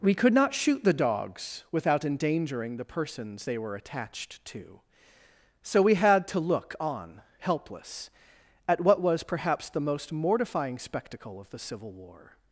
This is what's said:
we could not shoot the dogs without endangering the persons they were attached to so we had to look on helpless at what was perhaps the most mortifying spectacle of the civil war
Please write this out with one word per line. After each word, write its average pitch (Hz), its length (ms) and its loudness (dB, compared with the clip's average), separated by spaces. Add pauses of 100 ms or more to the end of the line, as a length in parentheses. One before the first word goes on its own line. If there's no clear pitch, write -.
we 196 140 4
could 233 180 6
not 269 220 4
shoot 277 280 0
the 196 100 6
dogs 104 760 -2
without 156 320 2
endangering 143 760 -2
the 120 80 -8
persons 110 600 -8
they 120 160 -4
were 110 160 -6
attached - 720 -12
to 92 340 -16 (800)
so - 200 4
we 214 120 8
had 196 340 6
to 185 120 -2
look 160 400 -2
on 101 420 -6 (180)
helpless - 720 -6 (580)
at 175 120 2
what 185 220 6
was 165 220 0
perhaps 165 440 -4
the 156 120 -4
most 143 320 -4
mortifying 160 680 -2
spectacle - 600 -10
of 95 100 -20
the 120 80 -12
civil 110 340 -12
war 90 460 -20 (140)